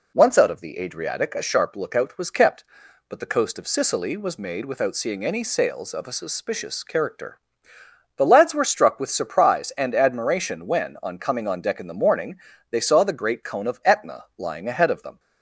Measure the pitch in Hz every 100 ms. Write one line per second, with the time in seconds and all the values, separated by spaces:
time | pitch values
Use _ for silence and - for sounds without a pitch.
0 | _ - 233 202 104 82 82 - 90 80
1 | 76 67 143 - 90 120 87 101 90 120
2 | 127 - 175 - 240 - _ - - _
3 | _ - - 123 107 - - - 277 104
4 | 90 190 196 170 98 87 135 131 101 -
5 | 120 98 113 214 233 - 98 65 - 80
6 | - - 85 - - 220 131 - - 160
7 | 143 - - - _ _ _ - - _
8 | _ - 139 220 - 294 262 - 123 -
9 | 135 - 139 - 156 82 - - 127 113
10 | 135 123 120 185 - 85 90 165 73 69
11 | 95 90 - 123 107 90 101 95 90 90
12 | 175 117 95 185 - - _ 117 - 156
13 | 196 151 107 117 - 104 110 123 180 208
14 | 80 64 - - 85 78 107 123 165 113
15 | 69 - _ _